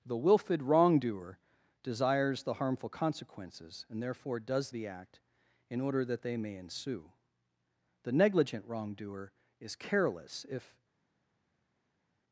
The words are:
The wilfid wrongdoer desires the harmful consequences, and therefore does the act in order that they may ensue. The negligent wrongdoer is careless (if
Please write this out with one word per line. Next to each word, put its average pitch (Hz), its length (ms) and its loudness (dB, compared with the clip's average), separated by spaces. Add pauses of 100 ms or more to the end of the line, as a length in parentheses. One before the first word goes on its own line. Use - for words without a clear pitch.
The 120 120 -2
wilfid 175 460 4
wrongdoer 127 720 4 (460)
desires 135 600 0
the 120 120 -2
harmful 131 340 -2
consequences, 101 960 -8
and 110 140 -6
therefore 123 380 -6
does 131 320 -2
the 113 180 -6
act 92 320 -12 (500)
in 120 120 -2
order 135 240 0
that 120 160 -4
they 120 160 -4
may 107 180 -6
ensue. 92 560 -8 (920)
The 120 80 -4
negligent 151 540 4
wrongdoer 104 680 -8 (260)
is 110 160 -12
careless 120 760 -2
(if - 300 -10 (1500)